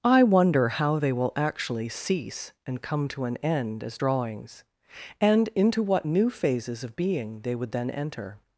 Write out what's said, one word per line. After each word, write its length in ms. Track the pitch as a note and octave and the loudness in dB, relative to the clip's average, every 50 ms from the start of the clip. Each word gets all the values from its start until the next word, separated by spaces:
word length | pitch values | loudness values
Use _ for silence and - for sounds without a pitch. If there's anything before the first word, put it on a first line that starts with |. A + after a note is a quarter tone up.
| - | 4
I 200 | A#3+ B3+ C4 B3+ | 6 6 8 8
wonder 460 | A3 G3 F#3 F3+ F3+ D3 C3+ B2 A#2 | 8 8 6 6 6 6 4 2 2
how 280 | A2+ - D3+ D3 D3+ | 0 0 0 0 2
they 160 | D#3 C#3+ C#3 B2+ | 2 2 0 2
will 180 | B2 B2+ B2 - | 0 0 -2 0
actually 520 | C#3+ D3+ D3+ - - - - B2 A2+ A2+ | 0 -2 -2 -2 -6 -6 -4 -4 -4 -4
cease 640 | A#2 - - - - F#3+ E3+ A2+ - - - - - _ _ _ | -6 -8 -10 -4 -2 -2 -2 -2 -8 -12 -12 -14 -14 _ _ _
and 160 | - B2+ B2 | -8 -8 -8
come 260 | - - D#3 D3 C#3+ C3+ | -6 -4 -2 -2 -2 -4
to 160 | - C#3 C3 | -4 -6 -6
an 120 | A#2+ A#2+ | -6 -4
end 460 | - - D3+ E3 C#3+ A#2+ A2 A2 A2 A#2 | -4 -2 -2 0 0 -2 -4 -6 -6 -8
as 160 | A#2 - | -10 -6
drawings, 680 | - C#3 C3+ C3+ C3 B2 A2+ A2 G2+ - - - - _ _ _ _ _ _ - - - - - _ | -2 0 0 0 0 -2 -4 -8 -10 -12 -16 -18 -20 _ _ _ _ _ _ -20 -20 -20 -20 -4 _
and 280 | G#3 G#3 G#3+ A3 A3+ - _ | 2 4 4 4 2 2 _
into 260 | G3 G3 A3+ A3 A3 | 2 2 2 2 0
what 240 | G#3+ G3 F#3+ F3 - | 0 0 0 0 0
new 260 | D3+ D#3 F#3 A3 A#3+ | 0 2 2 2 2
phases 540 | - - - D3 B2+ A#2+ A2+ - A#2+ A2 B2+ | 0 0 0 0 0 0 -2 -6 -8 -8 -8
of 140 | A#2 - | -10 -6
being 460 | - F3 F#3+ F#3+ C#3+ A2+ G#2+ A2 A2 | -4 -2 -2 -2 -2 -4 -8 -10 -8
they 120 | A2 B2+ B2 | -6 -6 -4
would 180 | A#2 B2 A2+ | -4 -6 -4
then 200 | - B2 B2 B2+ | -4 -4 -4 -4
enter. 480 | A#2+ C#3 D3 D3+ - - G2+ F#2+ G2+ G#2 _ _ _ | -4 -4 -6 -6 -6 -8 -10 -12 -12 -16 _ _ _